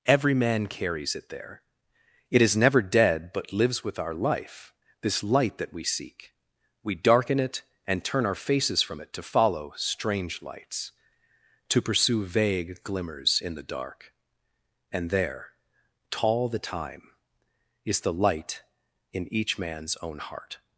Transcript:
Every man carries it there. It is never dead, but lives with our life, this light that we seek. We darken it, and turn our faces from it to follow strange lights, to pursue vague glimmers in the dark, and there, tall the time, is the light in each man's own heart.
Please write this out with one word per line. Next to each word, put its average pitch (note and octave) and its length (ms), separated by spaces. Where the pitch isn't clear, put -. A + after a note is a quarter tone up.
Every C#3 260
man A#2 320
carries E2+ 500
it - 140
there. - 320
It A#2+ 100
is G#2+ 160
never C3 240
dead, F#2 520
but - 200
lives A#2+ 300
with G2+ 160
our E2 160
life, - 580
this - 220
light A#2 360
that D2+ 140
we E2 100
seek. - 500
We G2+ 120
darken A#2+ 440
it, C3 220
and F#2 180
turn C3 200
our G2 100
faces C3 460
from D2+ 200
it - 120
to F2 100
follow F2 540
strange G2 680
lights, - 480
to A#2+ 120
pursue A2 440
vague F#2 580
glimmers E2+ 600
in E2+ 120
the D2 80
dark, - 500
and F2 180
there, E2 420
tall A#2 380
the A2+ 100
time, D2 440
is - 160
the F#2 120
light F2 500
in F2+ 200
each A2 240
man's D#2+ 460
own D#2 160
heart. - 400